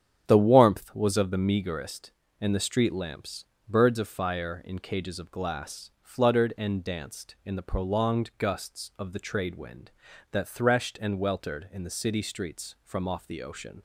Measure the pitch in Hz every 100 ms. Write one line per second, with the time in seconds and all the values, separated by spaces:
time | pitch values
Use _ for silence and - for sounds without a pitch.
0 | _ _ - 107 107 131 113 95 - 107
1 | 104 101 95 95 95 101 92 78 69 -
2 | - _ _ _ 104 101 - - 117 95
3 | 85 69 - - - _ - 110 123 113
4 | 107 - 90 87 85 85 - 92 - 98
5 | 90 90 85 92 90 76 71 - - _
6 | _ - 120 120 117 - 107 98 90 87
7 | 69 - - - - 95 90 95 92 104
8 | 113 117 113 _ 104 90 - - - -
9 | 95 92 - 107 92 82 65 62 - _
10 | - - _ 104 90 - 120 123 - -
11 | 107 98 98 95 - 76 92 98 87 -
12 | 117 107 101 - 95 - - - _ 98
13 | 90 87 - 82 65 - 57 52